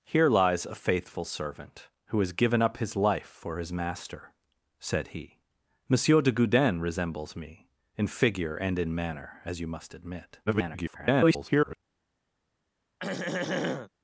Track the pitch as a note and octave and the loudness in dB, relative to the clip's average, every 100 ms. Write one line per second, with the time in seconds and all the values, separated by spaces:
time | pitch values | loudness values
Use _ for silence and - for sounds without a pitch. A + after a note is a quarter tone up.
0 | _ D#3 D#3+ G#2+ F#2 F2+ - - - F#2 | _ 4 6 6 6 2 -4 -6 0 0
1 | - - E2+ - D2+ C#2+ D2 - - _ | -2 -8 -8 -6 -6 -8 -16 -18 -20 _
2 | _ G#2+ F#2 F2 A#2 A#2 A2+ - G#2+ G2+ | _ 0 0 2 2 4 2 0 -6 0
3 | G#2 G2 - - F2 E2 E2+ F2 E2+ - | 2 0 -6 -14 -8 -6 -6 -4 -4 -6
4 | - F2 - _ _ _ _ _ - D#2+ | -10 -14 -16 _ _ _ _ _ -4 -4
5 | - E2 - _ _ _ _ _ _ B2+ | -4 -10 -14 _ _ _ _ _ _ 2
6 | - D#3 C3+ A#2 A#2 A#2+ C#3 E2+ E2+ E2 | 6 6 4 2 4 4 4 0 -2 -2
7 | F2 D#2 D2+ E2+ D2 - _ _ _ - | -4 -4 -8 -10 -12 -16 _ _ _ -4
8 | G#2 - B2 F#2+ D#2+ D#2+ F#2 F2+ E2 E2+ | -4 2 0 2 -4 -2 -2 -2 -2 -2
9 | E2 D2+ C2+ - - F2 E2 D#2+ - - | -4 -6 -12 -12 -10 -8 -6 -8 -12 -16
10 | F2 F2 - - - G#2 F2 E2 F2 - | -12 -12 -14 -8 -2 -2 -2 -6 -8 -4
11 | - C3+ E3 - - D3 - - _ _ | 2 4 4 2 0 2 2 -2 _ _
12 | _ _ _ _ _ _ _ _ _ _ | _ _ _ _ _ _ _ _ _ _
13 | G3+ F3+ F3 F3+ E3+ F3+ D#3+ D#3+ G#2+ _ | -8 -6 -4 -4 -4 -2 -4 -6 -10 _